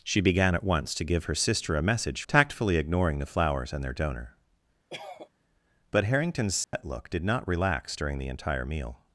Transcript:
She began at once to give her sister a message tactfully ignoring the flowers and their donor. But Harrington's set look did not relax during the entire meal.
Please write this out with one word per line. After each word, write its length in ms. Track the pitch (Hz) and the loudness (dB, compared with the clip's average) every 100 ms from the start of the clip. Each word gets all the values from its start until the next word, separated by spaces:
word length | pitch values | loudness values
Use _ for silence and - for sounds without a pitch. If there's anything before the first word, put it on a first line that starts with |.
She 180 | - 104 | 2 4
began 340 | 92 90 92 | 4 6 4
at 80 | 87 | 2
once 300 | 95 82 76 | 2 0 0
to 80 | - | -6
give 220 | 78 85 | 0 0
her 100 | 82 | 0
sister 400 | 78 - 110 - | -2 0 0 0
a 60 | 78 | 0
message 420 | 87 113 - 69 - | 2 0 -2 -6 2
tactfully 500 | 147 143 - 107 82 | 4 4 0 2 2
ignoring 400 | 76 87 87 71 | 2 2 2 0
the 80 | 71 | -2
flowers 460 | 85 80 69 62 | 0 2 0 -4
and 120 | 71 | -6
their 100 | 67 | -6
donor. 420 | 69 78 60 58 _ _ _ _ _ _ - - - - _ _ _ _ _ _ | -2 -4 -4 -10 _ _ _ _ _ _ -16 -14 -16 -20 _ _ _ _ _ _
But 140 | 107 | 2
Harrington's 500 | 104 135 170 165 104 | 4 2 0 -2 -2
set 300 | - - - | -2 -4 -6
look 240 | 76 60 - | -6 -8 -4
did 160 | 87 | -2
not 220 | 92 120 - | 0 0 0
relax 500 | 85 95 71 - | 0 2 0 -4
during 240 | - 73 69 | -4 -2 -2
the 100 | 65 | -4
entire 380 | 65 - 67 65 | -4 -2 -2 -2
meal. 340 | 78 60 58 _ | -4 -6 -10 _